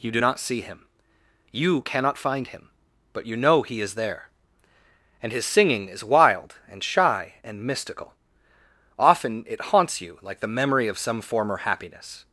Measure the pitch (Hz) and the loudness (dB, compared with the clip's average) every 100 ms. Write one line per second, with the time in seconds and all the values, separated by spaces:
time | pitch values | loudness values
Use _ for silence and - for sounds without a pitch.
0 | 117 117 120 135 - 120 101 87 _ _ | -2 2 2 0 -4 -6 -6 -16 _ _
1 | _ _ _ _ _ 110 170 156 - 135 | _ _ _ _ _ -4 0 0 0 0
2 | 135 - 139 135 123 - _ _ _ _ | 0 0 -4 -2 -6 -14 _ _ _ _
3 | _ - - 113 139 160 - 113 101 104 | _ -4 -2 0 4 4 2 -4 -4 -2
4 | 110 82 - _ _ _ _ _ _ _ | -4 -4 -14 _ _ _ _ _ _ _
5 | _ _ 117 120 - - 196 113 95 92 | _ _ -6 -4 2 4 4 2 -4 -12
6 | 107 147 147 92 - - - 101 - - | 2 6 6 4 -6 -20 -20 -10 -2 2
7 | 180 101 82 _ 117 104 120 139 - - | 2 2 -6 _ -14 -8 -6 -6 -8 -12
8 | - _ _ _ _ _ _ _ _ - | -14 _ _ _ _ _ _ _ _ 4
9 | 147 170 127 113 - 110 - 202 175 - | 4 4 0 -6 -8 -10 2 4 4 -4
10 | 87 78 98 98 107 117 139 135 110 95 | -12 -16 -14 -8 -4 -2 0 2 0 -4
11 | - 113 - 113 107 95 110 95 87 - | -6 -6 -2 -2 -2 -2 -2 -4 -6 -18
12 | - - _ | -18 -20 _